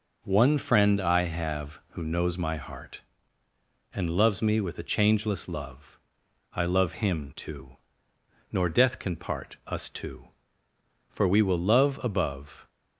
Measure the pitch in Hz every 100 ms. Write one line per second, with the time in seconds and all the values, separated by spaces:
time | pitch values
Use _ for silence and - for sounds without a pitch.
0 | _ _ 101 98 131 151 - 113 104 98
1 | 90 87 87 80 80 76 73 - _ -
2 | 80 85 87 87 80 80 69 65 - -
3 | _ _ _ _ _ _ _ _ _ 107
4 | 87 87 113 98 110 110 95 85 82 -
5 | 104 107 107 98 - 80 69 67 - _
6 | _ _ _ _ _ - 87 92 90 -
7 | 104 82 71 - - 73 67 67 _ _
8 | _ _ _ _ _ 101 90 80 127 -
9 | 98 85 - 71 - - - 85 - -
10 | 78 67 67 _ _ _ _ _ _ _
11 | _ - 98 104 98 87 90 120 143 139
12 | 120 95 78 69 73 - - _ _